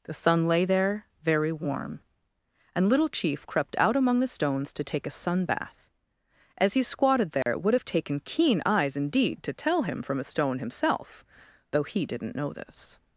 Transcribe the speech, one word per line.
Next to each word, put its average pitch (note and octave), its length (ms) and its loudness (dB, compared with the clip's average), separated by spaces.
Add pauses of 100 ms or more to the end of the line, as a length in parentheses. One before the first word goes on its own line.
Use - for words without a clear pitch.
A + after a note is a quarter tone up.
The D#3+ 100 -10
sun E3+ 320 2
lay E3+ 180 2
there F#3+ 400 0 (160)
very D#3 300 0
warm, D3+ 500 -6 (720)
and F#3 160 4
Little D4 200 4
Chief - 360 -4
crept - 320 -2
out G3 180 4
among B3 240 2
the B3+ 140 0
stones C#3 400 -2
to D3+ 100 -4
take - 220 -4
a D3 60 -6
sun F3+ 340 -2
bath; - 460 -8 (680)
as G3 160 2
he C4 80 4
squatted B3+ 520 2
there B2+ 180 0
it - 100 -2
would G#3 140 2
have B3+ 100 2
taken D3 380 -2
keen C#4 440 2
eyes D#3+ 300 2
indeed D3 480 0
to - 80 -4
tell E4 300 0
him F3 200 -4
from C#3 160 -4
a C3 120 -6
stone C3+ 300 0
himself, - 680 -4 (460)
though D3 100 2
he D#3 240 -2
didn't A2+ 300 -6
know C#3+ 180 -4
this. - 460 -16 (160)